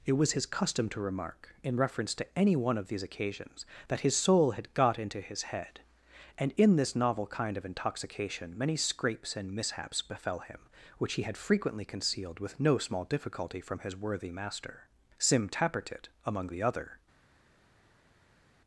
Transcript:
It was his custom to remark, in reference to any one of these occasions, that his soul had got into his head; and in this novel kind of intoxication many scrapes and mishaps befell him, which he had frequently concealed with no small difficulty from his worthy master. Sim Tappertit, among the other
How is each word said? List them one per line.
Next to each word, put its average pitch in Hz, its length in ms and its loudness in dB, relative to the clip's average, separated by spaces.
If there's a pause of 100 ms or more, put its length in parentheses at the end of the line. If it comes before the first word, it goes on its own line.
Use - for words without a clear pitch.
It 139 80 4
was 139 180 4
his - 160 -2
custom - 420 0
to 107 120 -6
remark, 95 600 -6
in 127 160 0
reference 123 380 0
to - 240 -4
any 196 160 6
one 120 220 2
of 98 100 -4
these 98 160 -4
occasions, - 640 -6 (220)
that 127 120 0
his - 180 4
soul 170 360 6
had 110 220 -8
got 123 240 4
into 107 220 -6
his 98 320 -8
head; 92 300 -8 (560)
and 135 180 0
in 208 220 10
this 135 180 2
novel 117 320 2
kind 107 300 -4
of 92 80 -6
intoxication 92 920 -6
many 147 200 0
scrapes - 580 -2
and 98 160 -6
mishaps - 500 -4
befell 98 380 -4
him, - 300 -16 (300)
which - 160 -2
he 120 80 -2
had 104 140 -6
frequently 135 460 0
concealed 92 560 -6
with 98 220 -6
no 143 160 4
small - 260 -4
difficulty 95 560 -6
from 92 200 -6
his 95 180 -8
worthy 98 340 -6
master. - 560 -10 (300)
Sim 110 320 4
Tappertit, - 580 -2 (180)
among 101 220 -2
the 87 160 -4
other - 380 -2 (1700)